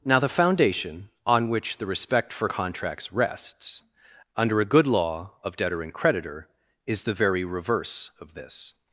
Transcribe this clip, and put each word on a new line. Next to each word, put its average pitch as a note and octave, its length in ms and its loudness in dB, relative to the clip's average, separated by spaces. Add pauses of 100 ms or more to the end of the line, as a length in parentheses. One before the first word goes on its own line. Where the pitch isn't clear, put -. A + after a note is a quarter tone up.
Now C3+ 140 4
the C3 120 2
foundation G2+ 800 2 (180)
on A#2 200 4
which A2+ 300 -2
the A2+ 80 -6
respect G2 480 0
for G#2+ 160 -2
contracts F2+ 640 -6
rests, - 720 -4 (540)
under A2 240 2
a G#2 40 2
good C#3+ 220 6
law F2 460 0 (100)
of F#2+ 140 -6
debtor F2 260 -2
and D#2+ 100 -10
creditor, E2 540 -2 (400)
is A2 160 0
the A2+ 100 -2
very F#2+ 300 2
reverse F2+ 800 -4
of D2+ 120 -18
this. - 420 -10 (180)